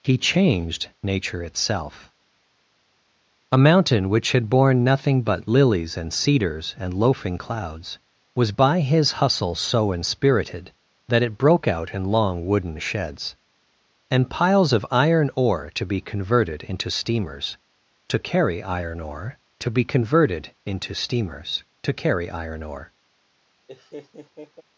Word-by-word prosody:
He 130 -2 +3
changed 90 - +1
nature 95 -3 -3
itself. 85 - -4 1.4
A 130 - +4
mountain 135 - +6
which 115 +2 +2
had 120 -5 +1
borne 130 0 +5
nothing 135 +1 +3
but 105 -6 -2
lilies 110 -9 +3
and 80 -3 -8
cedars 85 - 0
and 90 -1 -6
loafing 105 -3 0
clouds 90 -7 -9 0.3
was 120 -4 +1
by 135 - +3
his 155 -1 +3
Hustle 105 -10 0
so 105 +3 +1
inspirited 95 +10 -1 0.4
that 120 0 +4
it 115 -4 -3
broke 150 +6 +4
out 80 -8 -2
in 95 -1 -5
long 95 -4 0
wooden 90 -5 -2
sheds, 75 -3 -5 0.7
and 130 0 +1
piles 185 -2 +3
of 115 -4 +2
iron 145 +3 +3
ore 100 - 0
to - - -2
be 95 +1 -3
converted 100 -5 -1
into 95 +1 -6
steamers 95 -12 -3 0.5
to - - -1
carry 85 - -1
iron 90 -3 -6
ore 80 - -11 0.2
to - - -4
be 125 +1 +1
converted 140 +6 +1
into 95 -2 -7
steamers 110 -10 -4 0.2
to - - -1
carry 85 -1 -2
iron 80 -2 -9
ore. 70 -2 -13
110 Hz, 130 wpm, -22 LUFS, 85-130 Hz, 1.4 s, mountain